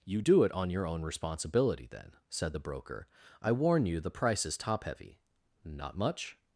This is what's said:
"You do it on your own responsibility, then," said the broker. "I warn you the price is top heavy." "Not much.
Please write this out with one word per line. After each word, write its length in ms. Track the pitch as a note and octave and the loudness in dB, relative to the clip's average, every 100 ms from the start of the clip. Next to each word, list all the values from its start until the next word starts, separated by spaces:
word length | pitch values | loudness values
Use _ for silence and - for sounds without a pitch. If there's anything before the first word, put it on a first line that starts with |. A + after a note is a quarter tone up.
"You 180 | - G#2 | -2 0
do 240 | G#2+ F#3+ | 6 8
it 80 | A#2 | 8
on 180 | F#2 F#2 | 4 0
your 160 | F2+ E2 | 0 -2
own 160 | E2 | -2
responsibility, 840 | D#2+ - E2 D#2+ D#2+ A2+ C3 F2 A#1 | -4 -4 -6 -4 0 2 2 0 -8
then," 260 | G#1 - - _ | -16 -16 -20 _
said 260 | - E2 | -6 -4
the 60 | D2+ | -4
broker. 480 | D2 C#2 - A1+ - _ - - | -8 -10 -8 -12 -12 _ -20 -4
"I 100 | A2 | 0
warn 360 | B2 D#3+ E3+ G2+ | 2 4 4 2
you 120 | E2 | 0
the 120 | F2 | -4
price 340 | - B2 G#2 | 0 0 0
is 120 | - - | -2 -6
top 280 | - A2 | -2 -2
heavy." 340 | - - G1+ - _ _ _ _ | -4 -10 -14 -20 _ _ _ _
"Not 320 | D#2+ D2 C#2 F2 | -12 -10 -8 -2
much. 400 | A#2+ - - - _ | -2 -2 -12 -14 _